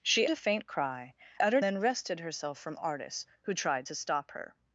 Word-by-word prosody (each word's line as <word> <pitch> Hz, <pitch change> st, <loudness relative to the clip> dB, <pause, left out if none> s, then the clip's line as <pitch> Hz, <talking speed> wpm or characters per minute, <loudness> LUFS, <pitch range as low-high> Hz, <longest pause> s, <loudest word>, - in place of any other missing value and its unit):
She 225 Hz, -, +7 dB
a 320 Hz, -, +3 dB
faint 210 Hz, -6 st, +1 dB
cry, 130 Hz, -2 st, -3 dB, 0.3 s
uttered 255 Hz, +4 st, +6 dB
then 195 Hz, 0 st, +2 dB
wrested 225 Hz, -6 st, +1 dB
herself 150 Hz, -3 st, -6 dB
from 155 Hz, -1 st, -9 dB
Artis, 155 Hz, -3 st, -4 dB, 0.2 s
who 200 Hz, -, -2 dB
tried 135 Hz, -6 st, 0 dB
to 155 Hz, -, -8 dB
stop 145 Hz, -1 st, -1 dB
her. -, -, -11 dB
165 Hz, 190 wpm, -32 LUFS, 145-210 Hz, 0.3 s, She